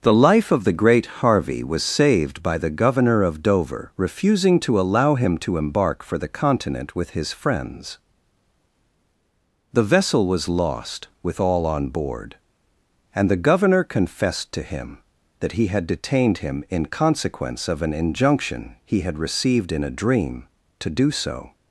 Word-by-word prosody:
The 115 - +6
life 205 - +6
of 160 -7 +3
the - - +2
great 115 +1 +3
Harvey - - +2
was 80 +4 -3
saved 135 - +2
by - - -1
the 80 - -3
governor 120 - +3
of 80 -5 -1
Dover 95 -4 0
refusing 190 - +3
to 115 -7 +1
allow 115 +11 +3
him 125 - 0
to 90 - -3
embark 75 -2 -1
for - - -5
the - - -7
continent 70 0 -2
with 90 -1 -5
his - - -4
friends. - - -5 1.7
The 120 - +3
vessel 110 - +3
was 90 -3 -2
lost, 85 0 -3
with - - -6
all 90 -3 +1
on 75 -3 -2
board; - - -7 0.8
and 100 0 +1
the 95 -4 0
governor 185 -1 +5
confessed 95 - -3
to - - -5
him, - - -11 0.4
that - - -4
he 115 -1 0
had 100 -2 -2
detained 125 - 0
him 70 +1 -6
in 85 -5 -3
consequence 150 - -2
of - - -3
an 80 -2 -2
injunction 125 - -1
he 105 - -1
had 90 -4 -6
received 115 +5 0
in 75 -3 -2
a 70 - -6
dream 75 - -2 0.3
to - - -5
do 135 +4 +1
so. 65 - -5
95 Hz, 160 wpm, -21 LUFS, 80-130 Hz, 1.7 s, The